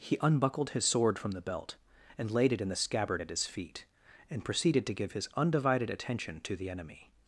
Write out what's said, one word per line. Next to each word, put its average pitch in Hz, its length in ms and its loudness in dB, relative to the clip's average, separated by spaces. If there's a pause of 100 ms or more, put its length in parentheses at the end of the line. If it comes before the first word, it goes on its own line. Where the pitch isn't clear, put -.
He - 160 0
unbuckled 143 520 4
his 123 120 -2
sword 113 360 4
from 104 120 -4
the 92 100 -6
belt, 87 340 -6 (420)
and 110 140 -4
laid 123 200 6
it 110 80 2
in 98 100 0
the 95 60 -2
scabbard 98 460 0
at 82 120 -8
his - 160 -4
feet, - 380 -10 (460)
and 123 140 -6
proceeded 135 420 2
to 104 80 -2
give 98 160 -4
his - 240 -6
undivided 135 560 2
attention 95 540 -6
to 101 100 -4
the 92 160 -6
enemy. 85 400 -12 (160)